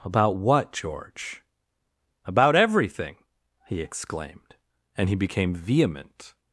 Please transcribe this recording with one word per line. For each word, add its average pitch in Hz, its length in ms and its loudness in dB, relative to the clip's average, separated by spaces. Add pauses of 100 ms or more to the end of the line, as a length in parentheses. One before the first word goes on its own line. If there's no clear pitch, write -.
"About 107 320 2
what, 120 380 2
George?" - 680 -10 (800)
"About 131 300 4
everything!" 165 640 0 (500)
he 87 140 -4
exclaimed; - 720 -10 (420)
and 95 120 0
he 101 60 0
became 92 400 -2
vehement. 87 800 -2 (180)